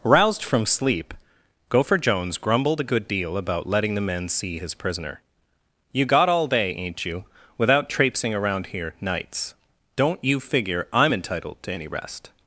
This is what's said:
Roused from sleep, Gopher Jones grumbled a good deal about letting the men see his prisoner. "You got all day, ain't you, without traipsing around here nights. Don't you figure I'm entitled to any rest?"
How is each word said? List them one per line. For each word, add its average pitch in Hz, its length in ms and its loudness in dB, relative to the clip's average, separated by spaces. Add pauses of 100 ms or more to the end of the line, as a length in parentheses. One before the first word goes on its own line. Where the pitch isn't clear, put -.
Roused 185 400 6
from 113 220 0
sleep, 117 480 -2 (560)
Gopher 139 300 4
Jones 90 400 0
grumbled 135 400 2
a 147 40 -4
good 120 240 0
deal 90 300 -4
about 95 300 -2
letting 107 260 2
the 101 80 0
men 90 280 -2
see 87 280 -6
his 85 160 -8
prisoner. 85 480 -6 (720)
"You 131 140 0
got 139 220 4
all 170 200 2
day, 117 260 0
ain't 90 320 -8
you, 87 200 -6 (320)
without 131 300 4
traipsing 123 460 0
around 101 340 -2
here 85 320 -8
nights. - 540 -6 (420)
Don't 156 280 0
you 135 160 0
figure 95 520 -2
I'm 135 220 4
entitled 85 520 -4
to 95 80 -8
any 80 160 -8
rest?" - 420 -10 (160)